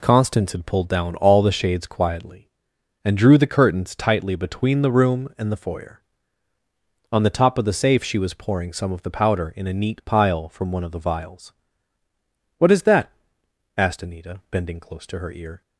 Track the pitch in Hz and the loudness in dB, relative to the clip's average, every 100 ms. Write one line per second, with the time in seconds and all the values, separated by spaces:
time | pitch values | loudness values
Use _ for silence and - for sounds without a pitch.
0 | - 123 131 113 95 92 - 98 87 92 | 4 4 4 0 -2 -6 -4 -4 -2 -4
1 | 87 85 101 101 101 - 95 90 - - | -4 2 6 6 4 0 -2 -2 -6 -4
2 | 87 85 87 92 _ _ _ _ _ _ | -2 -2 -12 -20 _ _ _ _ _ _
3 | 104 101 120 147 143 - 123 90 90 - | -2 4 8 8 6 2 2 2 -8 -4
4 | - 110 98 92 90 - 127 139 139 123 | -2 0 -2 -6 -6 -4 -2 0 2 2
5 | 127 127 135 - 107 104 - 80 - - | 2 0 -8 -8 -6 -4 -6 -10 -14 -20
6 | _ _ _ _ _ _ _ _ _ _ | _ _ _ _ _ _ _ _ _ _
7 | _ 110 107 - 127 127 104 92 139 127 | _ 0 0 4 2 2 -4 0 2 0
8 | - 104 95 - - 92 87 - 95 90 | 0 -4 -4 -6 -6 -6 -6 -6 -6 -6
9 | 92 - 107 98 80 - 95 95 107 110 | -8 -2 0 0 -4 -6 -6 -4 -4 -6
10 | - 110 101 82 80 - 92 90 85 85 | -2 2 2 0 -6 -8 -6 -4 -6 -6
11 | 87 82 85 90 - _ _ _ _ _ | -6 -6 -8 -18 -20 _ _ _ _ _
12 | _ _ _ _ _ _ 175 196 - 190 | _ _ _ _ _ _ 4 4 4 2
13 | - _ _ _ _ _ _ - 95 - | 0 _ _ _ _ _ _ -2 -2 -2
14 | 90 82 87 92 _ 92 87 85 - 85 | -14 -14 -14 -16 _ -6 -4 -10 -14 -18
15 | - 87 85 85 82 98 _ | -12 -10 -10 -10 -14 -16 _